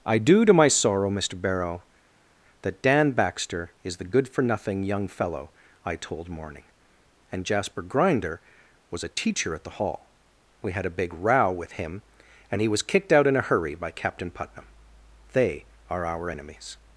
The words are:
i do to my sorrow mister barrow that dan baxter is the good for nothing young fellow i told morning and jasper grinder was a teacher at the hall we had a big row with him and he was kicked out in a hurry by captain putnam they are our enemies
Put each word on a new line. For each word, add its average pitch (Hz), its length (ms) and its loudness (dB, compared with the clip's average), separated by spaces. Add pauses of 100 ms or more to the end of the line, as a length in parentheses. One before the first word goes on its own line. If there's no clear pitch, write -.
i 110 120 2
do 170 280 6
to 220 80 8
my 160 140 8
sorrow 98 440 2
mister 98 240 -4
barrow 90 480 -2 (760)
that - 220 -6
dan 143 280 6
baxter 92 640 -2 (100)
is 90 140 -8
the 92 140 -10
good 127 200 2
for - 140 -2
nothing 104 420 0
young 98 240 -2
fellow 82 420 -6 (340)
i 85 120 -4
told 85 320 -10
morning 78 340 -12 (680)
and 92 140 -6
jasper 101 360 -2
grinder 101 580 0 (520)
was 87 100 -6
a - 160 -8
teacher 202 360 -2
at 78 100 -10
the - 140 -14
hall - 340 -6 (500)
we 101 100 -4
had 92 140 -4
a 90 40 -2
big 85 220 -4
row 104 380 2
with 87 240 -8
him 90 320 -10 (480)
and 101 100 -2
he 113 60 2
was 104 140 0
kicked - 300 0
out 147 160 6
in 135 80 4
a 127 60 2
hurry 80 340 0
by 82 160 -8
captain - 400 -6
putnam - 340 -14 (680)
they 104 340 0 (200)
are 87 160 -4
our 85 280 -4
enemies 73 480 -14 (180)